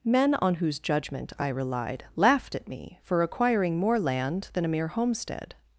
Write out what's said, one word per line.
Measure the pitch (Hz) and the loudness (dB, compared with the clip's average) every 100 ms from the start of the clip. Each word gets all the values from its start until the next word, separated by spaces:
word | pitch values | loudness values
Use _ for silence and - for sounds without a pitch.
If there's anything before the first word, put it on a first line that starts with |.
Men | 226 254 277 | 4 4 4
on | 294 185 | 4 2
whose | 165 165 151 | 2 0 -2
judgment | - 151 - 131 - - | 0 0 0 -8 -8 -4
I | 139 | -4
relied | 127 131 123 120 127 - | -2 -2 -2 -4 -8 -8
laughed | - 208 277 - | 2 4 4 -2
at | 135 - | -10 -8
me | 127 156 - | -12 -12 -18
for | - 175 | -2 0
acquiring | 170 - 247 226 180 165 | 0 0 2 2 2 2
more | 202 233 | 2 2
land | 156 127 131 180 - | 0 0 -2 -4 -4
than | 180 | -2
a | 165 | 0
mere | 156 160 | 0 -2
homestead. | 226 240 226 - - - - _ | 0 0 -2 -6 -10 -10 -18 _